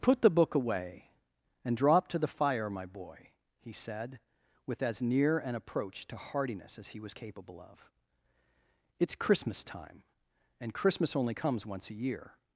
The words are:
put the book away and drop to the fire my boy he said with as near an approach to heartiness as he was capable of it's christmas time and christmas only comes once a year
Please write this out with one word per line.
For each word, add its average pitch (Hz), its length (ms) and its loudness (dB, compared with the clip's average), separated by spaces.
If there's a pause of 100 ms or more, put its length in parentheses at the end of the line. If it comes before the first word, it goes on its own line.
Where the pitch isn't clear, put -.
put 262 200 6
the 220 80 10
book 165 260 6
away 95 560 -2 (520)
and 120 140 0
drop 147 320 6
to 170 100 -2
the 151 80 2
fire 127 420 0
my 95 160 -6
boy 92 440 -14 (300)
he 117 120 -14
said 117 480 -8 (460)
with 127 160 -4
as 120 200 0
near 139 360 4
an 127 180 -2
approach 110 520 -6
to 113 100 -10
heartiness 123 640 -6
as 104 100 -12
he 110 100 -12
was 107 140 -10
capable 95 500 -12
of 98 300 -20 (1080)
it's - 160 0
christmas - 480 0
time - 420 -14 (560)
and 117 120 -6
christmas 180 440 0
only 120 180 0
comes 123 320 -2
once 98 260 -8
a 110 40 -10
year 107 420 -6 (180)